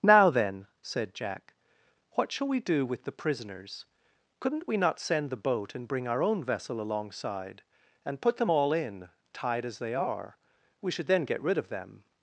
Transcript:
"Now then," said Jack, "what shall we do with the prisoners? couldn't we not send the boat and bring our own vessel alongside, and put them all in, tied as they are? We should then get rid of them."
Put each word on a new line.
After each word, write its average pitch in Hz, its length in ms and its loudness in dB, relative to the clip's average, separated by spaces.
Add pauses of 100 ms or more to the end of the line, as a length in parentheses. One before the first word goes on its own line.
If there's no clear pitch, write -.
"Now 208 260 10
then," 98 360 2 (160)
said 110 320 -4
Jack, - 400 -8 (600)
"what - 180 0
shall - 160 -4
we 269 120 0
do 147 260 0
with 123 180 -6
the 143 80 -6
prisoners? 101 760 -8 (540)
couldn't 302 280 -4
we 233 80 -2
not 185 240 2
send 151 300 -2
the 123 80 -4
boat 110 380 -2
and 123 120 -8
bring 123 200 -4
our 123 160 0
own 202 200 0
vessel 117 380 -4
alongside, 104 800 -6 (420)
and 139 160 -6
put 233 180 2
them 208 140 2
all 143 220 4
in, 104 380 -4 (240)
tied 120 320 -2
as 117 140 -8
they 117 140 -4
are? 110 440 -4 (440)
We 190 100 -2
should 156 160 -6
then 175 180 4
get 117 180 -2
rid 175 140 0
of 135 100 -4
them." 101 360 -10 (200)